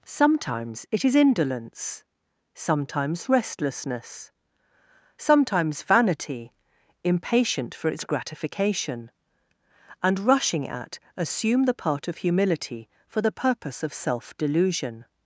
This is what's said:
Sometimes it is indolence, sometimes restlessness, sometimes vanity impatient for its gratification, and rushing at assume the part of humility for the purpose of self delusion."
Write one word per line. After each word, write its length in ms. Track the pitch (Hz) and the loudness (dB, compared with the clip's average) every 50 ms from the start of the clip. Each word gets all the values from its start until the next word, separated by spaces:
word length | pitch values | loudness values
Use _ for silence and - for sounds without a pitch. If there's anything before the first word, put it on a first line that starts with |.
| _ | _
Sometimes 800 | - - - 285 302 311 294 - - 120 113 117 117 110 - - _ | -18 2 4 4 4 4 2 0 -4 -4 -4 -4 -6 -10 -12 -6 _
it 140 | - 185 - | -2 2 2
is 100 | 262 240 | 4 6
indolence, 880 | 294 294 277 247 180 147 131 131 120 113 - _ - - - - - _ _ _ _ _ _ _ _ _ _ _ | 6 6 6 6 4 2 0 -2 -6 -8 -12 _ -12 -12 -12 -12 -14 _ _ _ _ _ _ _ _ _ _ _
sometimes 760 | - - - 160 147 143 - - 147 139 143 165 175 - - | -8 0 0 0 0 0 -2 -2 -2 -2 -2 -2 -4 0 2
restlessness, 1000 | 254 254 214 - - - 185 185 - - - 139 127 117 - - - - - _ _ _ _ _ _ _ _ _ _ _ _ _ _ _ _ _ _ | 2 2 2 -2 -6 -4 -4 -4 -4 -4 -6 -6 -6 -6 -8 -12 -18 -18 -20 _ _ _ _ _ _ _ _ _ _ _ _ _ _ _ _ _ _
sometimes 680 | - - - 302 294 269 - 208 180 160 156 147 - - | -6 2 4 6 6 6 4 2 0 0 0 -2 -4 0
vanity 680 | - 190 226 240 202 156 - - - 135 120 117 113 _ _ _ _ _ _ _ _ _ _ - | 4 4 4 6 4 0 -2 -4 -10 -8 -10 -10 -14 _ _ _ _ _ _ _ _ _ _ 0
impatient 720 | 180 180 175 - - 240 247 240 - - - 123 - - | 0 0 0 0 2 2 2 2 2 -2 -4 -4 -6 -8
for 160 | - - 160 | -4 -4 -4
its 140 | - - - | -2 -4 -4
gratification, 1080 | - 151 127 - - 156 - - 147 - - 196 208 202 - - - 123 117 117 117 _ _ _ _ _ _ _ _ _ _ _ _ _ _ _ - - _ - | -4 -4 -4 -4 -8 -10 -8 -8 -8 -4 -2 -2 0 0 -2 -4 -6 -6 -8 -10 -14 _ _ _ _ _ _ _ _ _ _ _ _ _ _ _ -20 -8 _ 0
and 160 | 185 196 190 | 0 0 2
rushing 480 | 196 233 269 269 - - - 151 139 | 4 4 4 4 2 -2 -2 -2 -4
at 320 | - 139 123 117 - - - _ _ _ | -4 -6 -8 -8 -10 -14 -18 _ _ _
assume 480 | - 170 - - - - 220 240 262 269 | -6 -6 -4 -4 -2 0 2 2 4 2
the 100 | 254 240 | 2 0
part 340 | - - 165 143 143 - | 0 0 -2 -2 0 -4
of 100 | - - | -8 -8
humility 720 | - - 175 175 185 202 196 170 - - - 117 117 113 _ _ _ _ | -2 0 0 2 2 2 2 0 -2 -4 -10 -10 -12 -12 _ _ _ _
for 140 | _ - 220 | _ -6 -2
the 100 | 196 220 | -2 -2
purpose 520 | 190 - - 262 240 _ - 151 - - - | -2 0 0 0 0 _ -6 -10 -6 -6 -6
of 100 | 147 - | -6 -6
self 420 | - - 156 123 117 - - - | -6 -2 -2 -2 -2 -4 -12 -6
delusion." 680 | - 151 143 143 165 185 190 170 - - 123 113 113 120 _ _ _ _ | -2 -2 0 2 2 2 2 0 -2 -6 -6 -8 -10 -18 _ _ _ _